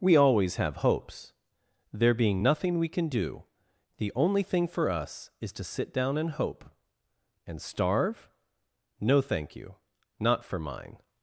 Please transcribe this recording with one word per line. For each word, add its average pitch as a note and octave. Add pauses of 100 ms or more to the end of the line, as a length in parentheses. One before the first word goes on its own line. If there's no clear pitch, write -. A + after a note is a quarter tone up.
"We F3
always A#2
have D#2+
hopes. - (600)
There A#2
being G#2
nothing D#3+
we E3
can E3
do, F2+ (540)
the G#2+
only G3
thing F3
for E3
us - (100)
is G#2+
to F#2+
sit -
down C3
and D#3+
hope." G2 (800)
"And E2
starve? A2+ (720)
No, C3
thank E2
you. B1+ (460)
Not A#2
for F2
mine!" A1 (240)